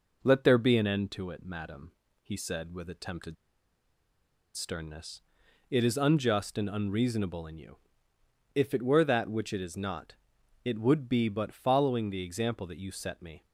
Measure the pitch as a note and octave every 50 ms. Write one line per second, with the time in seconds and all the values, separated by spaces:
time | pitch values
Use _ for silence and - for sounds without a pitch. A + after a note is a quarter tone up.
0 | _ _ _ _ _ B2 C3+ C3 - C#3+ B2+ A#2+ A2+ B2+ A#2+ A2+ G#2 G2+ G2+ G2+
1 | G2+ G2 - - F#2+ F2+ E2 - - F2+ F2+ E2 D#2 D#2 D#2 C#2 D2 D#2+ _ _
2 | _ _ _ _ _ - G#2 F#2+ - - F2+ E2 E2 E2+ F2 F2+ E2 F2 E2+ _
3 | - - F2 E2 - E2 D#2+ _ _ _ _ _ _ _ _ _ _ _ _ _
4 | _ _ _ _ _ _ _ _ _ _ _ - - - F#2 E2 D#2+ D#2 D#2 D#2+
5 | - - - - _ _ _ _ _ _ _ _ _ _ C#3 B2 A#2 A#2+ A2 C#3
6 | C#3 C#3+ D#3+ D3+ B2 A#2 G#2+ G2+ G2 - _ A2+ G#2 G2 G2+ G#2 G#2 G2+ F#2+ A2
7 | B2 B2 A2+ A2 G2+ F2 D#2+ E2+ D#2+ D#2+ D#2+ D#2+ D2 - - _ _ _ _ _
8 | _ _ _ _ _ _ _ _ _ _ _ C#3+ C3+ - - A#2+ A#2 B2 C#3+ D#3+
9 | E3 C#3+ B2 A#2 A2 - G#2+ A2 G#2 - A2+ F#2+ F#2 E2+ E2+ G2 G2 G2+ F2+ D#2
10 | - - - _ _ _ _ _ _ _ _ _ _ B2 A#2 G#2+ A2+ E3 E3+ D#3
11 | C3 A#2+ B2+ A#2+ A#2 A2 G2+ A2 G#2 - - - - B2+ C3 C#3 C#3+ C#3 B2 A#2
12 | A2 G2+ G2 F#2+ F#2 F2+ F2 G#2+ A2+ A#2+ A2+ - G2+ E2+ E2+ D2+ F#2+ F#2+ - -
13 | - F#2+ E2+ _ F2 E2 D#2 D2+ _ _